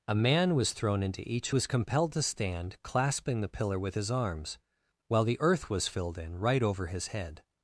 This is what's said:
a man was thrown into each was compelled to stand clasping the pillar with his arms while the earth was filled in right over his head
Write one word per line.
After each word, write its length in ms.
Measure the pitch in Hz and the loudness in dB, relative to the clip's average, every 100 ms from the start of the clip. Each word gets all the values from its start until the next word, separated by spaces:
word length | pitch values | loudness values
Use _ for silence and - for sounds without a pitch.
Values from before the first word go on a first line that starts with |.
| - | 0
a 80 | |
man 400 | 107 117 160 180 | 2 4 4 4
was 180 | 156 110 | 2 0
thrown 300 | - 110 101 | 0 0 2
into 240 | 95 95 - | 0 -2 -4
each 240 | 120 - | -4 0
was 180 | 131 - | 0 2
compelled 440 | 127 107 135 165 | 0 2 0 0
to 80 | 156 | -2
stand 560 | 139 - 98 87 90 - | -4 -2 -2 -2 -6 -10
clasping 600 | - 127 139 - - 117 | -2 2 2 0 -2 -2
the 80 | 101 | -2
pillar 280 | - 104 95 | -2 -2 0
with 180 | 95 107 | -2 -2
his 140 | 104 | -2
arms 480 | 127 110 80 78 - _ _ _ _ _ | 0 0 -4 -8 -12 _ _ _ _ _
while 160 | 113 | 4
the 140 | 113 120 | 4 4
earth 300 | 156 180 - | 2 2 0
was 180 | 95 - | -2 -2
filled 300 | 98 87 85 | -2 -4 -6
in 180 | 82 87 | -8 -2
right 260 | 110 135 | 2 4
over 260 | 110 92 85 | 2 0 -4
his 200 | 90 - | -4 -4
head 360 | 110 85 80 _ _ | -6 -8 -12 _ _